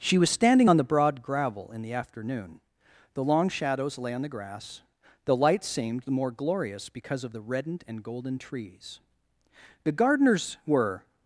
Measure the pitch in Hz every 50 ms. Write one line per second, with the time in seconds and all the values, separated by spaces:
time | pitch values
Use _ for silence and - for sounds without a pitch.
0 | - - 190 185 175 - - - 233 233 254 254 247 202 170 156 135 123 151 147
1 | 147 151 143 131 117 - 139 143 143 127 101 101 92 - 113 113 110 113 120 123
2 | 120 _ _ 117 107 117 135 117 95 87 80 - _ _ _ _ _ _ _ _
3 | _ _ _ 143 131 143 151 160 180 185 - - 160 139 135 131 135 147 - 131
4 | 123 120 120 123 139 147 139 107 101 98 101 107 - - - - _ _ _ _
5 | _ _ _ _ _ - 131 123 143 151 180 - - - - 147 117 113 117 127
6 | - 135 135 131 131 127 117 107 139 156 185 196 151 104 98 98 - - _ 123
7 | - - 147 131 127 120 110 113 104 113 127 131 139 160 175 175 - - 113 110
8 | 104 117 117 123 123 131 131 127 - - 147 127 110 92 92 _ - - - -
9 | _ _ _ _ _ _ _ _ _ _ _ - - - _ _ _ 156 147 147
10 | 233 262 294 277 277 254 220 165 - - - _ _ 156 147 131 113 101 92 87
11 | _ _ _ _ _